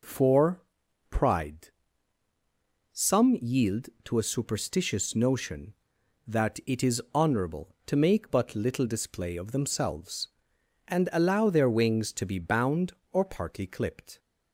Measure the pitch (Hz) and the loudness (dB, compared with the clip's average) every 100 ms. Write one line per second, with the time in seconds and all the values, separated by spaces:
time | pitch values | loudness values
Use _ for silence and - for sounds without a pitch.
0 | - - 131 135 160 180 _ _ _ _ | -16 0 4 6 4 0 _ _ _ _
1 | _ - 135 87 76 80 - _ _ _ | _ 0 2 2 -2 -12 -20 _ _ _
2 | _ _ _ _ _ _ _ _ _ - | _ _ _ _ _ _ _ _ _ -4
3 | - 196 254 240 117 131 107 104 - _ | 2 4 4 4 0 2 2 0 -6 _
4 | - 117 - - 113 107 - 185 180 104 | -2 -2 0 -4 -4 -6 -2 -2 -2 -4
5 | - 110 123 131 - 76 76 - _ _ | -2 0 2 0 -4 -10 -14 -20 _ _
6 | _ _ - 110 110 - - 123 131 117 | _ _ -4 -2 -2 -4 -6 0 0 0
7 | - 147 160 117 90 78 - _ - 143 | -2 0 2 0 -2 -8 -14 _ -4 0
8 | 160 208 - 127 - 107 117 - 120 110 | 2 2 2 0 0 -2 -2 -2 -2 -2
9 | - - 87 87 101 131 143 - 117 76 | -6 -6 -6 -6 -4 -4 -4 -2 -4 -4
10 | 78 - - _ _ _ _ _ - 180 | -12 -12 -12 _ _ _ _ _ -4 -2
11 | 180 165 170 202 220 160 131 113 113 110 | 0 2 2 2 4 4 4 4 2 2
12 | 107 - 98 95 82 110 131 156 180 - | -2 -6 -4 -4 -2 0 2 0 -4 -6
13 | _ 185 190 - 85 - 95 - 113 - | _ -2 -2 -6 -8 -6 -10 -4 -6 -6
14 | - - _ _ _ | -20 -20 _ _ _